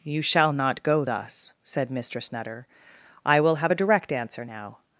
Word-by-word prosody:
"You 150 +1 -4
shall 155 -1 +5
not 135 -2 -1
go 150 -1 +1
thus," 125 -3 -2
said 135 -3 -4
Mistress 120 -1 -3
Nutter. 115 +2 -10 0.6
"I 150 0 +6
will 160 +1 +3
have 165 +3 +2
a 180 +2 +1
direct 195 -6 +2
answer 120 -2 -4
now." 110 -3 -14
140 Hz, 180 wpm, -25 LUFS, 120-155 Hz, 0.6 s, I